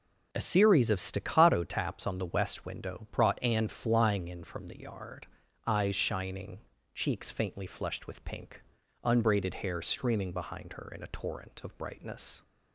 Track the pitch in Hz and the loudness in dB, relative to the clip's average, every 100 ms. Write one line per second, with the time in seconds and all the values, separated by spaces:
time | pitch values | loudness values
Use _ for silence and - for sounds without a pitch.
0 | _ _ _ - - 185 214 165 113 98 | _ _ _ 0 4 6 8 6 6 4
1 | - 101 - - 165 135 - 107 90 - | 2 0 0 6 6 6 0 -4 -4 -4
2 | 107 92 90 95 101 - - 98 98 92 | -4 -4 -2 0 0 -2 -6 -8 -8 -8
3 | 107 - 107 - 120 110 110 - 117 113 | -6 4 4 4 0 2 0 -2 2 4
4 | 113 101 87 87 82 - 90 92 - - | 4 2 -4 -10 -10 -10 -10 -12 -12 -12
5 | 107 127 - _ _ _ - 107 101 98 | -12 -14 -18 _ _ _ 0 2 2 2
6 | - 98 95 95 98 98 - _ _ - | 0 -2 -2 -6 -8 -12 -16 _ _ -4
7 | - 117 - - 104 - 95 - 90 - | -2 -2 -4 -2 -4 -2 -8 -4 -4 -4
8 | - - - 90 90 - - _ _ _ | -8 -8 -8 -8 -10 -18 -20 _ _ _
9 | 123 120 110 101 92 - 98 87 - - | 2 4 4 4 0 -4 -4 -4 -2 -2
10 | 123 110 95 90 85 90 - - - 90 | 0 0 -2 -4 -6 -10 -10 -12 -12 -10
11 | - - 90 78 - - - - - - | -8 -6 -6 -6 -12 -12 -14 -8 -10 -8
12 | 113 - - - _ _ _ | -10 -6 -6 -8 _ _ _